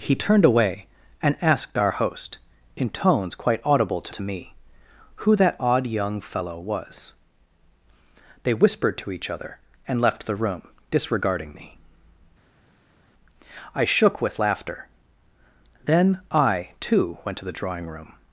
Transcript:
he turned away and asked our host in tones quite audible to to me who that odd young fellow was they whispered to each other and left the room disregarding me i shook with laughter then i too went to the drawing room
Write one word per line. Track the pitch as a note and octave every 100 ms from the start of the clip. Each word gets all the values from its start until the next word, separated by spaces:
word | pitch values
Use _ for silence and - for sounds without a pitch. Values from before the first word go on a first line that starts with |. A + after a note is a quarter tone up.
he | -
turned | C3 - G#3
away | D#3+ A#2 G#2 F#2 - _ - _
and | D3+ D3
asked | E3 C#3 - -
our | G2+
host | - G#2+ - - - _ _ _
in | - B2
tones | - F#3 C3 F#2
quite | - - A2+
audible | D3 C#3 G2+ F2+
to | -
to | -
me | G2 F#2+ - - - - - - - -
who | G#3+
that | G#3 F#3 -
odd | B2 B2+
young | B2+ G#2+ G2+ G#2
fellow | - G2+ F2 E2+
was | F#2 G2+ - - - _ _ _ _ _ _ _ _ _ _ _ _ -
they | B2
whispered | A2+ G3 - A#2 -
to | -
each | F#2 -
other | E2+ D#2 - _ _ -
and | B2
left | A#2 - -
the | G#2
room | A2 F2 - _ _
disregarding | D3+ - A2 G2 F#2 D#2
me | - - - - _ _ _ _ _ _ _ _ _ _ _ _ _ _ _ - - -
i | - A#2
shook | - G#3 G#3+
with | A2 -
laughter | G#2 G2 - E2+ - _ _ _ _ _ _ _ _ _ -
then | E3 F#3+ F#3 -
i | D#3 B2+ F#2+ F2+ _
too | - G#3+ F2 -
went | G#2 F#2
to | F#2+
the |
drawing | E2 F#2+ F2 E2
room | D#2 D#2+ - _